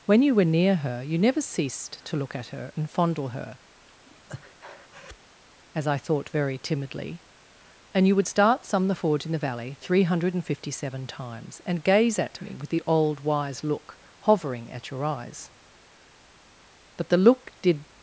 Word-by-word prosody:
When 210 +5 +7
you 280 -3 +5
were 200 -3 +6
near 170 +4 +4
her 125 -6 -5
you 155 +5 -3
never 250 - +3
ceased 155 - -5
to 165 - -4
look 140 -1 -6
at 125 -4 -8
her 140 - -11
and 155 -1 -4
fondle 165 -5 0
her, - - -10 2.2
as 155 -2 -3
I 145 -2 +1
thought 145 +2 -2
very 140 -3 -1
timidly; 155 +3 -6 0.7
and 190 -1 +5
you 200 - +6
would 200 - +2
start 220 +6 +4
some 190 -2 +1
THE 195 - +2
FORGE 150 -4 0
IN 160 - -6
THE 160 - 0
VALLEY 130 -2 -6
three 185 +2 +3
hundred 180 0 0
fifty 145 -2 -5
seven 130 -2 -7
times 120 -2 -12
and 175 -3 -3
gaze 210 +5 +5
at - - -3
me 200 +2 -11
with 150 - -9
the 165 0 -1
old 155 -3 +2
wise 145 -2 -2
look 150 -1 -5 0.2
hovering 145 - +1
at 125 -2 -11
your 135 0 -7
eyes. 145 -5 -6 1.5
But - - -5
the 175 - +5
look 240 +8 +6
did 160 -5 +2
155 Hz, 175 wpm, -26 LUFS, 140-185 Hz, 2.2 s, When